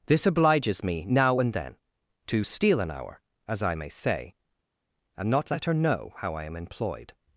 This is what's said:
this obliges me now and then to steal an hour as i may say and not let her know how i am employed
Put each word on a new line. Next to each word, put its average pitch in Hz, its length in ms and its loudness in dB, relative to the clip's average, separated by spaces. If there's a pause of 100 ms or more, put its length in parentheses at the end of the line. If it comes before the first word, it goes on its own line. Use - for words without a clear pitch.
this - 180 2
obliges 156 580 4
me 85 240 -2
now 127 340 4
and 123 140 2
then 73 220 -6 (520)
to 110 180 0
steal 185 380 2
an 85 100 -2
hour 64 320 -10 (260)
as 104 140 -4
i 90 120 0
may 78 140 -6
say 73 460 -4 (840)
and 95 120 -2
not 139 220 0
let 165 140 -4
her 165 120 0
know 156 420 0
how 87 180 -6
i 78 100 -6
am 80 120 -8
employed 82 560 -8 (240)